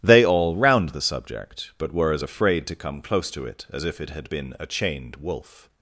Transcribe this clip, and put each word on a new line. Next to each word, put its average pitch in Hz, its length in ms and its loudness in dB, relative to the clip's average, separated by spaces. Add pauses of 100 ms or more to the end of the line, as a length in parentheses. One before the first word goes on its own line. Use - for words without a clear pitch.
They 117 220 10
all 87 300 2
round 113 340 4
the 73 120 -10
subject, - 760 -8
but 80 160 -6
were 82 180 2
as 71 120 -2
afraid 85 460 0
to 85 140 -10
come 71 200 -8
close - 300 -4
to 69 120 -10
it - 260 -12
as 71 140 -8
if 82 160 -6
it 73 80 -8
had 73 220 -12
been 69 280 -8
a 78 80 -10
chained 69 500 -6
wolf. 73 540 -10 (140)